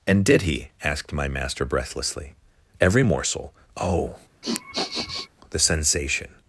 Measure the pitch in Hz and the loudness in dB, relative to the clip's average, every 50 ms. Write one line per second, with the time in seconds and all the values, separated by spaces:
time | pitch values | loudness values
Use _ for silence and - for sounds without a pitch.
0 | _ - 95 101 98 113 - - 107 85 71 60 64 - _ _ - 76 76 - | _ 4 4 4 6 6 6 6 4 0 -2 -2 -6 -12 _ _ -4 -2 -2 -2
1 | - - 78 73 71 69 67 67 65 - - - 67 62 71 65 60 - - 65 | -6 -6 -4 -2 -2 -2 -2 -4 -4 -6 -4 -6 -4 -2 -2 -2 -2 -4 -8 -6
2 | 62 - - - - - - _ _ _ _ _ _ _ _ - - 92 95 131 | -6 -6 -6 -8 -12 -14 -18 _ _ _ _ _ _ _ _ 2 4 4 6 6
3 | 135 104 73 65 64 - - 67 65 73 _ _ - _ _ - - 92 90 - | 4 4 2 2 0 -2 -4 -4 -8 -12 _ _ -20 _ _ -4 -2 0 2 0
4 | 71 - - - - _ _ _ - - - - - 1077 - - - - - - | 0 -2 -6 -12 -20 _ _ _ -6 -6 -6 -6 -6 -6 -4 -4 -4 -4 -4 -8
5 | - - - - - - _ _ - - - 80 - - 85 80 76 73 - 73 | -6 -6 -8 -10 -10 -12 _ _ -16 -8 0 0 2 2 2 2 2 0 0 0
6 | 71 69 - - - - - - _ | -2 -2 -4 -4 -4 -10 -18 -20 _